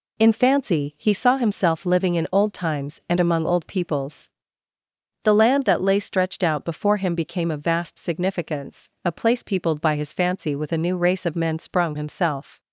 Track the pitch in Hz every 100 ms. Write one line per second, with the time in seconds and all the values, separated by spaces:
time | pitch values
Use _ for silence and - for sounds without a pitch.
0 | _ _ 220 220 254 277 - 156 143 _
1 | 214 202 247 269 226 - 175 165 180 180
2 | 180 170 165 196 208 - 175 147 139 -
3 | - 180 170 165 160 175 - 185 175 143
4 | 139 - - _ _ _ _ _ _ _
5 | _ _ 214 208 220 277 240 180 190 196
6 | - 190 185 - 170 151 - 156 202 208
7 | 185 170 160 180 170 151 165 165 170 -
8 | - 160 180 185 165 147 139 - - _
9 | 175 - 233 247 - 185 165 151 160 151
10 | 151 - 180 185 156 143 151 160 170 180
11 | 175 185 175 170 165 160 - 185 170 147
12 | 151 - 170 139 - - _